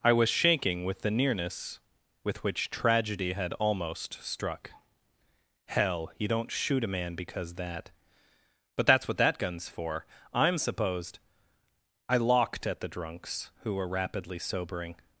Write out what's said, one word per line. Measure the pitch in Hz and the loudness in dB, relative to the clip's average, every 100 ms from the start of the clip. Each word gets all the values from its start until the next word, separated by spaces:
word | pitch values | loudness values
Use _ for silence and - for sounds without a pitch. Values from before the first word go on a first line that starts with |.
I | 120 | 6
was | 117 117 | 6 4
shaking | - 170 156 98 87 | 4 4 4 0 0
with | 90 95 | -2 -2
the | 107 | 0
nearness | 110 139 104 87 - - - _ _ _ _ | 2 0 0 -4 -6 -10 -14 _ _ _ _
with | 104 - | -4 -2
which | 104 92 - | -2 -2 -6
tragedy | - 117 117 107 98 92 | 0 4 4 2 -2 -2
had | 90 87 | -2 -4
almost | - 107 98 82 82 - - | 0 0 2 -2 -4 -10 -10
struck. | - - 92 78 - - _ _ _ _ _ _ _ _ | -10 -4 -4 -4 -12 -20 _ _ _ _ _ _ _ _
"Hell, | - - 101 85 80 - | -4 0 2 0 -4 -4
you | 104 | 0
don't | 113 117 | 0 -2
shoot | - - 135 | -4 0 0
a | 110 | 2
man | 92 87 | -2 -2
because | 87 - 101 85 | -6 -6 -6 -6
that!" | 87 87 85 - _ _ _ _ _ _ _ _ | -6 -6 -6 -10 _ _ _ _ _ _ _ _
"But | - 120 | 0 6
that's | 131 - | 6 4
what | 110 | 4
that | 123 - | 4 4
gun's | 92 85 - | -4 -4 -8
for. | - 82 80 - - - | -6 -4 -4 -6 -20 -4
I'm | 120 156 180 | 2 2 2
supposed" | - 107 101 92 87 - _ _ _ _ _ _ _ _ - | -2 0 0 0 -4 -14 _ _ _ _ _ _ _ _ 0
I | 127 | 2
locked | 117 123 117 - | 6 4 4 -2
at | 107 92 | -4 -4
the | 90 | -6
drunks, | 90 82 82 - - - _ | -4 -6 -8 -8 -8 -10 _
who | 113 | -2
were | 98 92 | -2 0
rapidly | 92 95 101 85 87 | 0 -2 -4 -6 -8
sobering. | - 92 90 87 85 85 _ _ | -4 -4 -2 -4 -6 -10 _ _